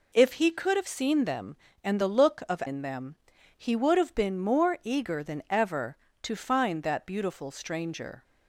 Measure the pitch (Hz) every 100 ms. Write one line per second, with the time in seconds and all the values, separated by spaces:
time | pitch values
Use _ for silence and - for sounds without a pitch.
0 | _ 220 254 - 320 330 359 392 370 -
1 | 269 302 208 123 98 151 _ _ 196 202
2 | 196 214 294 302 - 180 135 139 139 131
3 | 131 151 _ _ _ _ - 233 277 359
4 | 311 - 196 190 196 277 349 349 220 277
5 | 226 151 151 147 - 208 214 147 117 -
6 | _ _ - 208 - 262 247 160 156 143
7 | - 196 196 - 139 - - 160 165 160
8 | - 120 _ _